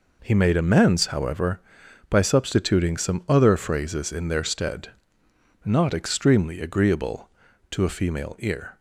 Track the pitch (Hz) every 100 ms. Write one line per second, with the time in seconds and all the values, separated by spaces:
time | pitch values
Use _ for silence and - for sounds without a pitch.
0 | _ _ - 104 90 85 82 131 214 85
1 | - 78 64 78 90 92 _ - - -
2 | _ 104 95 135 - 107 - 92 85 82
3 | - 90 - 139 120 92 - 76 78 78
4 | 73 78 85 80 80 - 78 - - _
5 | _ _ _ _ _ _ 104 127 165 82
6 | - - 139 123 80 82 80 98 101 80
7 | 64 - - _ _ _ _ - 92 -
8 | 90 76 73 - 113 73 - _